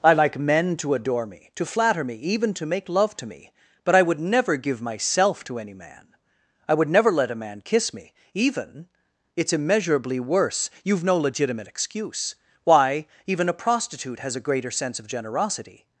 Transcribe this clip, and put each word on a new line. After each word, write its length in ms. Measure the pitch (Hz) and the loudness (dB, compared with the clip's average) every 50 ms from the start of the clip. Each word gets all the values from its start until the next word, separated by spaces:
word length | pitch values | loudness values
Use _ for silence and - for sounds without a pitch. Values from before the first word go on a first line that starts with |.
| - | 8
I 100 | 160 165 | 6 6
like 260 | 156 151 143 - 131 | 6 4 2 0 -2
men 380 | 143 147 151 160 175 180 170 | 0 2 2 2 2 0 -2
to 180 | 156 - 143 143 | -2 -2 -2 -2
adore 320 | 123 107 131 123 120 117 | -2 0 -2 -2 -2 -4
me, 240 | 107 90 87 _ _ _ | -6 -12 -18 _ _ _
to 120 | - 170 | -8 -6
flatter 380 | - - 220 226 226 208 170 143 | -4 0 2 2 2 2 0 -2
me, 120 | 123 117 | -6 -8
even 400 | 110 131 170 214 226 233 220 185 | -8 -4 -4 -2 0 0 -2 -2
to 100 | - 160 | -4 -4
make 240 | 151 175 196 - - | -4 -4 -6 -6 -2
love 260 | 175 190 214 208 - | 0 0 0 0 -2
to 100 | - 131 | -10 -12
me, 240 | 110 85 69 - - _ _ _ _ _ _ _ | -12 -14 -14 -20 -20 _ _ _ _ _ _ _
but 100 | 180 180 | 6 6
I 80 | 185 | 6
would 180 | 180 170 170 147 | 6 6 2 0
never 380 | 160 180 220 254 247 - 156 | 0 2 2 2 2 2 -2
give 240 | 135 123 143 131 110 | -2 -2 -4 -4 -4
myself 640 | 120 120 113 104 - - - 185 190 202 170 - - | -4 -8 -6 -4 -4 -2 2 2 2 2 2 -2 -10
to 160 | - 127 117 | -10 -10 -10
any 160 | 107 104 98 | -10 -10 -14
man. 320 | 95 87 76 67 - - _ _ _ _ _ _ _ _ _ _ _ _ | -18 -18 -20 -20 -20 -20 _ _ _ _ _ _ _ _ _ _ _ _
I 60 | - 156 | 0 4
would 160 | 151 160 147 | 4 4 6
never 220 | 165 208 226 233 | 6 6 6 6
let 200 | 180 147 131 117 | 4 4 0 0
a 40 | 120 | -2
man 260 | 113 110 107 104 104 | -8 -10 -12 -12 -14
kiss 320 | _ - 214 226 214 - - | _ 0 0 0 0 -2 -8
me... 200 | 107 80 - _ _ _ _ _ | -10 -18 -18 _ _ _ _ _
even." 540 | 185 233 277 - 147 101 - - 139 170 _ _ _ _ _ _ _ _ _ _ | -2 -2 0 -2 -4 -8 -8 -14 -20 -20 _ _ _ _ _ _ _ _ _ _
"It's 160 | - 156 - 170 | -4 -2 0 0
immeasurably 680 | 156 147 160 202 220 180 165 151 135 117 127 131 127 | -2 2 2 0 0 2 2 0 0 0 -4 -6 -6
worse, 520 | 123 127 165 196 170 110 - - - - - - _ | -2 0 2 2 2 0 -2 -6 -6 -8 -8 -8 _
you've 200 | 185 208 180 165 | -2 -2 0 2
no 140 | 190 185 | 2 2
legitimate 500 | 175 147 139 131 - 147 123 120 113 101 | 2 2 0 0 0 -2 -2 -2 -8 -10
excuse. 680 | - _ - - - - 214 220 147 - - - - - _ _ _ _ _ _ | -12 _ -8 -8 -8 -6 -10 -10 -8 -8 -8 -8 -8 -10 _ _ _ _ _ _
Why, 420 | 165 160 147 135 131 139 143 151 _ _ _ _ | 6 6 6 6 4 0 -4 -8 _ _ _ _
even 200 | - 190 165 175 | -6 -2 -2 -2
a 60 | 175 170 | -2 -2
prostitute 680 | 170 - 233 240 233 - - - 131 - 131 120 - | -2 0 0 0 0 -2 -8 -10 -12 -10 -10 -10 -8
has 140 | - 135 120 | -8 -8 -8
a 120 | 123 110 | -4 -2
greater 240 | 147 139 131 120 123 | -2 -2 -2 -2 -4
sense 260 | - - 143 127 117 | -6 -6 -6 -6 -8
of 80 | - 110 | -10 -10
generosity!" 800 | 107 135 120 110 110 113 151 202 214 - - 110 95 90 - _ _ _ _ | -8 -8 -8 -8 -4 -2 -2 -2 -2 -4 -8 -10 -14 -18 -20 _ _ _ _